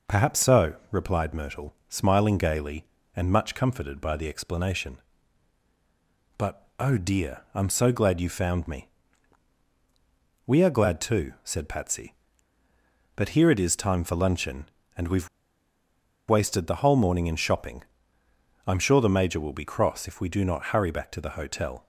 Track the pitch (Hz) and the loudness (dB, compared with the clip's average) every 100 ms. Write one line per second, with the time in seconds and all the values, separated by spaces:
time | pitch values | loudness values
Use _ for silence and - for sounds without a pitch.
0 | - 101 143 - - 123 80 - _ 98 | 0 0 2 2 4 6 4 -4 _ -6
1 | - 87 80 78 73 - 73 _ _ - | 0 -2 -2 -6 -10 -10 -16 _ _ 0
2 | 98 98 107 98 85 76 73 76 _ _ | 4 4 4 2 0 0 -4 -10 _ _
3 | _ - 90 107 - - 131 - 71 71 | _ -4 2 2 0 -2 -2 -2 -10 -6
4 | 78 76 78 - - 85 92 90 - 67 | -6 -4 -6 -10 -6 -2 -2 -4 -8 -14
5 | _ _ _ _ _ _ _ _ _ _ | _ _ _ _ _ _ _ _ _ _
6 | _ _ _ - 101 - _ - 131 120 | _ _ _ -6 -6 -6 _ -4 0 0
7 | 90 98 76 64 _ - 98 - 123 120 | 0 0 -2 -6 _ -4 -2 2 2 4
8 | 104 87 87 - 90 90 80 67 - _ | 2 2 -2 -2 -2 -2 -4 -10 -12 _
9 | _ _ _ _ _ _ _ _ _ _ | _ _ _ _ _ _ _ _ _ _
10 | _ _ _ _ - 139 185 117 95 82 | _ _ _ _ 2 4 4 4 2 0
11 | - 110 67 - - - 73 78 - - | -2 -2 -2 -10 -8 -8 -6 -10 -6 -8
12 | - _ _ _ _ _ _ _ _ _ | -10 _ _ _ _ _ _ _ _ _
13 | _ - 101 151 165 113 87 - 101 90 | _ -4 0 6 6 6 2 0 0 0
14 | 85 85 95 90 - 65 76 _ _ - | 0 0 2 0 -4 -10 -14 _ _ -8
15 | 87 92 82 _ _ _ _ _ _ _ | -2 -2 -4 _ _ _ _ _ _ _
16 | _ _ - 110 101 98 85 90 143 139 | _ _ 0 2 2 -2 -4 0 4 4
17 | 92 90 85 80 - 95 - - - _ | 4 2 0 -2 -2 -2 -2 -16 -20 _
18 | _ _ _ _ _ _ - 92 - 139 | _ _ _ _ _ _ -2 0 4 4
19 | 110 95 92 80 76 67 73 - 98 - | 6 4 2 -2 -6 -8 -10 0 0 0
20 | - - 90 101 92 78 - 110 90 76 | -14 -8 -4 -2 0 -2 -2 0 0 -4
21 | - - 76 78 73 - 73 64 | -8 -10 -8 -8 -10 -6 -6 -6